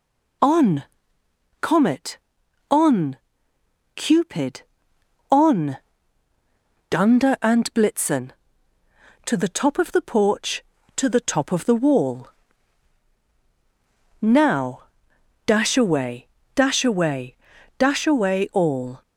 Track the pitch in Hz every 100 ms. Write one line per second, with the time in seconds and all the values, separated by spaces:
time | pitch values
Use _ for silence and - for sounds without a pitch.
0 | _ _ _ _ 269 330 240 143 - _
1 | _ _ _ _ _ _ - 330 220 131
2 | - - _ _ _ _ _ 285 320 220
3 | 147 127 _ _ _ _ _ _ _ -
4 | - 320 330 175 131 - _ _ _ _
5 | _ _ _ 277 320 214 147 131 _ _
6 | _ _ _ _ _ _ _ _ _ 156
7 | 208 247 269 262 220 233 - - 208 -
8 | - 139 127 _ _ _ _ _ _ _
9 | - _ - 202 190 - 285 - 339 359
10 | - 220 202 - - - _ _ _ -
11 | 269 233 - 160 139 175 - 233 277 262
12 | 135 123 - _ _ _ _ _ _ _
13 | _ _ _ _ _ _ _ _ _ _
14 | _ _ 220 254 302 147 127 123 _ _
15 | _ _ _ _ - 214 208 - 214 147
16 | 127 120 _ _ _ - 269 - 254 185
17 | 165 135 127 _ _ - - _ 262 277
18 | 311 285 190 190 196 196 165 135 127 123
19 | _